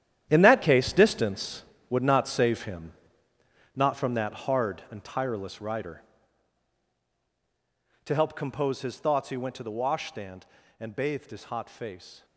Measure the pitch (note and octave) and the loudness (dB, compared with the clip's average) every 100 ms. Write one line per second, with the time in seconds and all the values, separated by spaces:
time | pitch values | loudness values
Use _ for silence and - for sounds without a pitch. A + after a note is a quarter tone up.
0 | _ _ _ D3+ G3 B3 E3 B2+ - - | _ _ _ 8 8 8 6 4 4 4
1 | G#3+ - G#2+ F#2+ - - - _ _ B2 | 4 4 -4 -4 -10 -14 -18 _ _ 0
2 | C3 C3+ - - A#2+ A2+ - F2 E2 - | 4 2 2 0 2 0 -6 -10 -14 -20
3 | _ _ _ _ _ _ _ C3 C#3 C3+ | _ _ _ _ _ _ _ 0 0 0
4 | C3 A#2 G#2+ - - C3 A2 F#2 - G#2 | -2 0 -2 -6 -2 0 0 -6 -14 -16
5 | - - C3 G#2+ F#2+ - G#2 A2+ F2 D#2 | -8 -4 -4 -4 -8 -10 -6 -6 -8 -14
6 | _ _ _ _ _ _ _ _ _ _ | _ _ _ _ _ _ _ _ _ _
7 | _ _ _ _ _ _ _ _ _ _ | _ _ _ _ _ _ _ _ _ _
8 | - D3 D#3 - C#3+ B2 C#3 B2+ C3 - | -4 0 0 -2 -8 -2 -2 -2 -6 -4
9 | D#3 C#3+ - C3 B2+ - A2+ A2 B2+ D#3 | 0 0 -2 -8 -8 -8 -10 -4 -2 -2
10 | - - G2 F#2 - _ _ _ A2+ G#2 | -6 -12 -12 -14 -20 _ _ _ -12 -6
11 | C#3+ C#3+ - G#2+ - A#2 G#2+ - A2+ F2+ | -4 -6 -10 -16 -8 -8 -10 -12 -12 -12
12 | - - _ | -20 -20 _